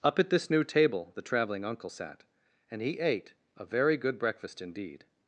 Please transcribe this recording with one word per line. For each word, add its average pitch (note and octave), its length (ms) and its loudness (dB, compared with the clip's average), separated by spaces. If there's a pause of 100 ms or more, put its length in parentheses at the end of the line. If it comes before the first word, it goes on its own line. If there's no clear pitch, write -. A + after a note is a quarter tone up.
Up D3 140 4
at F#3 140 2
this F3 180 0
new D#3 140 4
table D3 500 2
the G2+ 80 -8
traveling G#2 420 -2
uncle G#2+ 280 -6
sat, - 340 -12 (480)
and A2 100 -8
he C3+ 200 -4
ate C3+ 320 -2 (240)
a G2+ 80 -12
very C3+ 320 2
good C3 200 -2
breakfast - 440 -4
indeed. F2 420 -10 (240)